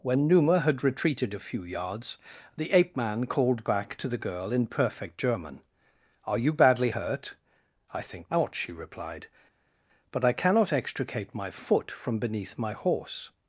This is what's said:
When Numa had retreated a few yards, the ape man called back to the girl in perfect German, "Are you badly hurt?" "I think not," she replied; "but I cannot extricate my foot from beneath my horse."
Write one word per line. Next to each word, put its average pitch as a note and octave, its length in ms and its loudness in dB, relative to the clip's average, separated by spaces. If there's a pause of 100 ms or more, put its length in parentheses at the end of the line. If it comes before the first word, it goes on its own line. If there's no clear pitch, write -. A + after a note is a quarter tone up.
When C3+ 220 4
Numa E3 360 6
had C#3 220 0
retreated C3 500 0
a G2+ 60 -6
few G2+ 240 -6
yards, F2+ 540 -6 (400)
the D#3 140 -2
ape F3+ 260 4
man A#2 300 0
called B2 360 2
back G2+ 340 0
to C3 120 -6
the A#2+ 80 -2
girl F#2 340 -4
in B2 140 4
perfect G#2+ 540 -2
German, E2 420 -2 (640)
"Are G#2+ 140 -2
you C3+ 140 2
badly B2+ 380 6
hurt?" - 460 -4 (580)
"I F2 80 -4
think - 300 -12
not," D#3+ 240 0
she - 160 -8
replied; D#2+ 560 -10 (840)
"but A#2+ 120 0
I B2 80 6
cannot G3 400 2
extricate B2+ 600 -4
my G2+ 160 -6
foot - 420 0
from A2+ 280 -4
beneath G#2+ 380 -4
my A2 140 -4
horse." - 600 -4 (160)